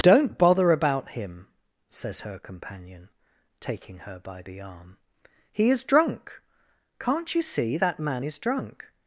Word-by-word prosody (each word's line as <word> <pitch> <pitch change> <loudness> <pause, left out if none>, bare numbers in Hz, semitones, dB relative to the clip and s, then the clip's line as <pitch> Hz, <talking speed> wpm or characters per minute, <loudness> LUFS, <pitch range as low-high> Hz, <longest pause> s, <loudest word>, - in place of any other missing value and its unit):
"Don't 245 +10 +6
bother 180 0 +6
about 150 -4 +1
him!" 95 -5 -10 0.4
says - - -6
her - - -11
companion, 95 0 -15 0.5
taking 95 -1 -9
her 95 0 -13
by 90 0 -14
the 95 +1 -15
arm. 90 -1 -16 0.5
"He 215 +3 +2
is 260 -2 +2
drunk; 305 +4 +1 0.6
can't 325 +7 -2
you 335 - +3
see 155 - -2
that 175 -1 0
man 135 -3 -4
is 150 +1 -7
drunk?" 260 +3 -5
140 Hz, 145 wpm, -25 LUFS, -, 0.6 s, Don't